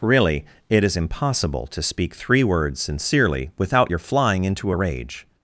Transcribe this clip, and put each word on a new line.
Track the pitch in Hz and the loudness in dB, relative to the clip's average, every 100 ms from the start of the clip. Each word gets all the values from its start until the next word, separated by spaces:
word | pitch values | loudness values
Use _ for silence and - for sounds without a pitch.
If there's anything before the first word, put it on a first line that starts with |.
Really, | 110 131 90 73 - - _ | 4 4 4 0 -6 -20 _
it | 110 | 4
is | 98 90 | 4 0
impossible | 82 - 143 123 80 69 58 | -2 -2 -2 -2 -2 -4 -6
to | - | -6
speak | - - 87 | -6 -4 -4
three | - - 127 | -6 0 2
words | 120 85 73 67 | 4 2 0 -4
sincerely | - 73 - 147 107 67 65 - | -6 -6 -2 2 2 0 -6 -4
without | 95 127 - | 0 2 2
your | 85 | -2
flying | - 139 123 95 | -2 0 2 0
into | 95 98 101 | 0 -2 -2
a | |
rage! | 90 92 64 58 - - _ | -2 -2 -4 -10 -16 -20 _